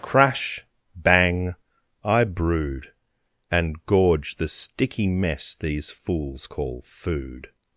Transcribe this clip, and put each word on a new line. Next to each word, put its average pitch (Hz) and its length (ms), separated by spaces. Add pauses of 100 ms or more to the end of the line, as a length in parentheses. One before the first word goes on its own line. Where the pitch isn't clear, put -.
crash! - 640 (300)
bang! 90 580 (520)
I 113 180
brood 82 680 (580)
And 82 340
gorge 90 520
the 80 100
sticky - 600
mess 92 460
these 73 360
fools 73 580
call 62 360
food! 65 680 (260)